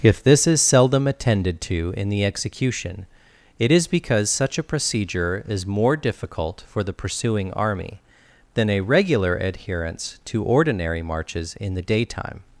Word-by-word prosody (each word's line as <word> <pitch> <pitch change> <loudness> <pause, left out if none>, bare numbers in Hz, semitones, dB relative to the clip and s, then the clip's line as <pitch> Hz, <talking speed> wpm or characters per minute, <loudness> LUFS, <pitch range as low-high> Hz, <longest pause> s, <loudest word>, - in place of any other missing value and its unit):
If 110 -2 +5
this 145 +3 +7
is 160 -2 +6
seldom 135 +1 +6
attended 100 -10 0
to 85 0 -4
in 100 0 -4
the 100 0 0
execution, 100 -2 -4 0.5
it 115 - +2
is 170 0 +6
because 120 - +1
such 135 +5 0
a 165 - -1
procedure 100 - -2
is 100 -4 -5
more 110 +8 +2
difficult 125 -9 -6
for - - -4
the - - -5
pursuing 105 -5 -3
Army, 105 -1 -4 0.5
than 115 -3 +2
a 100 -1 +1
regular 105 - +3
adherence 90 -3 -6
to 110 - -3
ordinary 105 - +1
marches 80 0 -7
in 100 -2 -5
the 90 - -5
daytime. 110 +2 -3
105 Hz, 150 wpm, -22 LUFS, 95-130 Hz, 0.5 s, this